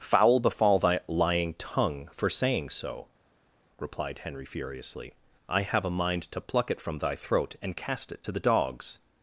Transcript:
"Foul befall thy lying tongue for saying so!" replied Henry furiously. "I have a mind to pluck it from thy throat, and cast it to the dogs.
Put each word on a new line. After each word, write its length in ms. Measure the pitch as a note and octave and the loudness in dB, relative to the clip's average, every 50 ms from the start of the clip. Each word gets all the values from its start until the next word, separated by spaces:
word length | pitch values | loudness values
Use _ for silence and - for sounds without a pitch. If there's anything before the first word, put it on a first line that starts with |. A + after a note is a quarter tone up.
"Foul 380 | - - - F#2+ G#2 A#2 B2 B2+ | 2 4 6 6 8 8 6 6
befall 400 | A#2+ A2+ - - A2 G#2 G2+ F#2 | 4 2 2 4 4 4 6 6
thy 200 | G2 F2 F2+ - - | 6 4 2 2 0
lying 460 | - E2 E2 E2+ E2+ F2 F2 E2+ E2 D#2+ - | -2 2 2 4 4 4 2 0 -2 -4 -8
tongue 500 | - - - C3+ A#2 F2 D2 C#2+ C#2+ - | -12 -4 0 0 0 0 -2 -6 -10 -12
for 160 | - - G#2 | -6 -2 -2
saying 440 | F#2 - - C3 C3 C3 F#2 D2 C2+ | 0 0 0 0 0 0 -2 -4 -6
so!" 380 | - - - C#2 A#1 A#1 - _ _ _ _ _ _ _ _ _ _ _ _ _ _ - | -8 -8 -6 -8 -8 -10 -14 _ _ _ _ _ _ _ _ _ _ _ _ _ _ -10
replied 420 | E2 D2+ - - D2 C#2+ C#2+ - | -10 -8 -6 -6 -6 -6 -6 -8
Henry 260 | - D#2+ C#2+ C2+ C2+ | -10 -10 -10 -10 -12
furiously. 680 | - - D#2 C2+ C2+ C2+ C2 - - - B1+ B1 B1 - _ _ _ _ _ _ - | -10 -8 -8 -8 -6 -8 -8 -8 -8 -8 -8 -10 -14 -16 _ _ _ _ _ _ 0
"I 100 | - G2 | 0 0
have 240 | G2+ - - A2 F2+ | 0 2 0 0 0
a 60 | F#2 | 0
mind 320 | F2 F2+ F2 F2+ F2+ F2+ - - | 0 0 2 2 0 -2 -4 -6
to 80 | - - | -8 -10
pluck 300 | - - - B2 A#2+ - | -8 0 0 0 0 0
it 100 | - - | -4 -4
from 200 | - E2 D#2+ D2 | -4 -6 -4 -2
thy 140 | E2 C#2+ C#2+ | -2 -2 -2
throat, 420 | - - - A2+ F2+ D2 - - - | -4 -2 0 0 0 0 0 -6 -8
and 160 | - F#2+ F2 | -8 -8 -8
cast 340 | - - - C3+ - - - | -6 -6 -6 -4 -4 -4 -8
it 140 | - - | -8 -10
to 100 | - - | -8 -6
the 140 | F#2 F#2+ - | -6 0 0
dogs. 540 | B2 A2+ G#2 C#2+ C2 B1+ - - - - - _ _ _ _ | 2 2 4 2 0 -4 -6 -8 -8 -8 -10 _ _ _ _